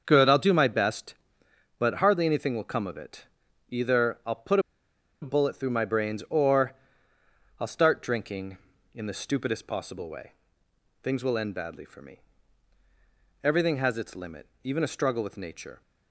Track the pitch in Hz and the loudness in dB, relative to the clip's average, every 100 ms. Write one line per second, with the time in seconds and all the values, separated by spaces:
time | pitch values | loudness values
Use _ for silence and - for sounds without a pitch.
0 | - 147 131 139 190 170 135 101 104 - | 6 6 8 6 4 4 4 2 0 -2
1 | - - _ _ _ _ _ _ 120 - | -16 -20 _ _ _ _ _ _ 0 4
2 | 196 185 165 147 143 117 101 123 98 78 | 2 4 2 0 0 -4 -4 -4 -4 -8
3 | 76 - - _ _ _ _ 120 120 123 | -14 -18 -20 _ _ _ _ -4 2 2
4 | 120 - 113 113 - 202 - _ _ _ | 2 -2 -8 -8 2 2 2 _ _ _
5 | _ _ 135 143 139 - 131 120 107 110 | _ _ -2 0 0 -2 -4 -2 0 0
6 | 107 107 - 156 139 135 127 - _ _ | -2 -6 -2 2 4 4 2 -4 _ _
7 | _ _ _ _ _ _ 110 - 160 143 | _ _ _ _ _ _ -8 2 2 2
8 | - 117 - 98 95 92 _ _ _ 127 | -2 -4 -4 -8 -8 -14 _ _ _ -10
9 | 107 95 - 139 120 110 - 104 - 90 | -8 -8 -4 -4 -2 -6 -4 -8 -8 -12
10 | 82 71 - _ _ _ _ _ _ _ | -10 -12 -14 _ _ _ _ _ _ _
11 | 131 135 127 113 107 90 85 82 80 - | -6 -4 -2 -2 -2 -6 -8 -12 -18 -18
12 | 69 - _ _ _ _ _ _ _ _ | -20 -20 _ _ _ _ _ _ _ _
13 | _ _ _ _ 143 156 170 139 131 113 | _ _ _ _ 0 2 0 0 -2 -2
14 | 107 92 87 78 - _ 127 143 147 - | -8 -10 -12 -14 -20 _ -6 -4 -4 -2
15 | 139 117 101 - 87 - - - _ _ | -2 -2 -6 -8 -12 -12 -18 -18 _ _
16 | _ | _